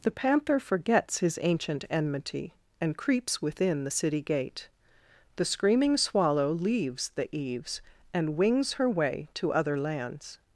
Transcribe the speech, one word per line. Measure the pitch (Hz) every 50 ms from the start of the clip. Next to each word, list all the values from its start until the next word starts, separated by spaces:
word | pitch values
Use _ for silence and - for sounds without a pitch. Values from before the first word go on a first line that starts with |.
| -
The | 226
panther | - - - 262 277 294 294 - 294 269
forgets | - - 190 180 - - 233 208 - - - -
his | 185 170 165 -
ancient | - 175 170 165 - - 151 135 - -
enmity, | - 160 151 147 143 139 - - - 139 147 170 _ _ _ _ _ _
and | 165 160 156
creeps | - - - 262 247 - - - -
within | - 151 - - 185 190 160 143 139
the | 139
city | - - - 156 151 151
gate. | 143 - 156 139 127 - - - - - _ _ _ _ _ _ _ _ - _ _ _ _
The | - 175
screaming | - - - - 196 226 254 285 285 285
swallow | 277 - - - 202 175 151 147 147 139 143
leaves | 165 170 175 208 240 240 165 131 123 - - - _
the | 151 131 - -
eaves, | 156 139 127 123 117 - - - - - - - _ - - -
and | 175 165 156 151
wings | 156 190 220 240 269 269 - -
her | - 262 254
way | 214 170 151 135 - - 151 - _
to | - - 156 -
other | 156 156 147 147
lands. | 139 139 151 156 143 123 120 139 143 - - - _ _ _ _